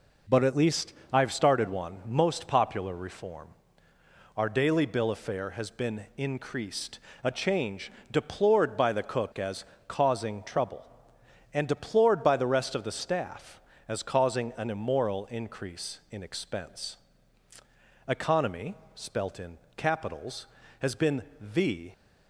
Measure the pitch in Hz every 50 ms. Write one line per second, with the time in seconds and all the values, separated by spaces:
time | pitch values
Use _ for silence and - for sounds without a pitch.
0 | _ _ _ _ _ - 127 127 127 135 131 147 156 170 147 - - - - -
1 | - - - 135 135 123 - - - 143 135 120 110 95 95 95 87 85 92 95
2 | 90 110 113 143 165 170 - - - - 143 123 110 - - 104 92 95 90 87
3 | 92 92 - - - 95 82 78 76 82 - _ _ _ _ _ _ _ _ _
4 | _ _ - - - - _ 110 110 110 104 131 139 151 160 160 151 123 101 123
5 | 113 113 104 - - - 101 92 95 98 - 117 110 98 - - 123 117 110 104
6 | 101 - _ - 139 139 135 127 - - - 131 110 95 - - - - - -
7 | - - - - - 127 - - - 185 196 185 131 104 98 92 - - - -
8 | - - - 156 - - - - 202 208 220 214 165 131 - - 127 117 110 104
9 | 98 - - 135 107 - - - 98 95 95 - - - - _ _ - - -
10 | 143 135 127 104 110 110 104 101 101 - - 156 127 101 - - - - - -
11 | - - _ _ - - - - - _ - 147 151 127 143 - - - - 220
12 | 226 233 214 160 - 151 139 131 131 123 131 131 127 - - 127 101 110 - -
13 | - - 180 180 131 78 - - - - - - _ _ - - _ - 110 107
14 | - - - 131 131 127 120 127 117 117 - - 110 113 104 101 110 123 131 135
15 | 123 104 98 95 104 - 117 113 113 104 - - 107 92 85 85 - - - -
16 | _ _ - 104 92 - - - - _ - 101 85 - - - - - - _
17 | _ _ _ _ _ _ _ _ _ _ - - _ _ _ _ _ _ _ _
18 | _ - 131 - - - 160 160 139 107 87 85 104 160 202 - - - - -
19 | - - _ 113 98 92 - - 92 85 85 - _ _ _ - - 156 160 156
20 | - 95 82 73 82 120 - - - - - - - - - _ - 135 123 -
21 | 160 151 143 127 104 - - - 104 104 104 165 196 147 98 82 85 82 - _
22 | _ _ _ _ _